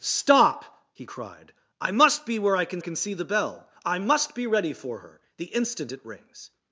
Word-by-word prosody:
"Stop!" 280 -1 +3
he - - -16
cried. - - -14 0.3
"I - - -1
must 300 +6 +5
be 230 -2 -3
where 200 -2 +2
I 180 -2 +1
can 180 +1 -8
can 170 -1 -9
see 200 +5 -3
the 175 -1 -6
bell 210 +1 -3 0.2
I 180 +1 -1
must 295 +8 +1
be 245 0 -5
ready 210 -9 0
for 130 -3 -10
her, - - -23 0.2
the 170 - -7
instant 235 - -4
it 130 -3 -12
rings." 110 -4 -16
205 Hz, 205 wpm, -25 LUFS, 175-240 Hz, 0.3 s, must